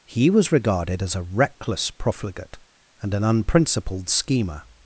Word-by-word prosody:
He 125 +6 +3
was 205 -3 +4
regarded 95 - 0
as 95 -1 -2
a 95 - -5
reckless 105 +11 -1
profligate - - -7 0.4
and 100 -1 -5
an 100 +1 -1
unprincipled 110 - +1
schemer. 95 - 0
105 Hz, 135 wpm, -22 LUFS, 95-135 Hz, 0.4 s, was